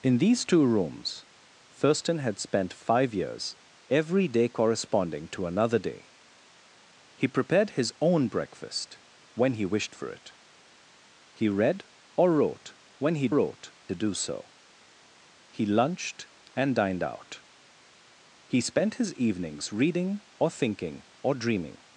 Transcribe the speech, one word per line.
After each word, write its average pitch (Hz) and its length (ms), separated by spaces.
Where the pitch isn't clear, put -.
In 127 140
these 214 280
two 165 200
rooms 85 600
Thurston 151 460
had 127 220
spent 95 340
five 120 400
years, 64 420
every 165 400
day 117 220
corresponding 95 760
to - 180
another 110 320
day. 85 320
He 135 120
prepared 170 440
his 120 300
own 156 260
breakfast - 720
when 123 180
he 107 120
wished 104 280
for 65 160
it; - 240
he 113 100
read 107 380
or 175 160
wrote 117 400
when 151 160
he 139 180
wrote 110 400
to 87 80
do 107 100
so; - 380
he 113 140
lunched 117 600
and 135 180
dined 95 300
out; - 400
he 127 120
spent 180 380
his 202 160
evenings 90 580
reading 175 500
or 156 100
thinking 95 540
or 139 140
dreaming. 104 420